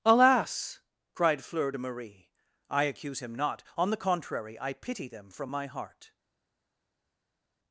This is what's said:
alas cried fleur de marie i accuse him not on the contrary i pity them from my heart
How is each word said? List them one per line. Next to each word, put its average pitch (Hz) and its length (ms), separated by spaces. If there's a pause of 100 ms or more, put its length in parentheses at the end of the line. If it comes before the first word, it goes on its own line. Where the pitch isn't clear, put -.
alas 240 760 (340)
cried 160 300
fleur 147 280
de 135 80
marie 120 540 (400)
i 143 140
accuse 143 340
him 117 160
not 127 300 (120)
on 185 140
the 220 60
contrary 147 640
i 135 120
pity 156 360
them 101 220
from 131 200
my 139 200
heart 127 440 (1600)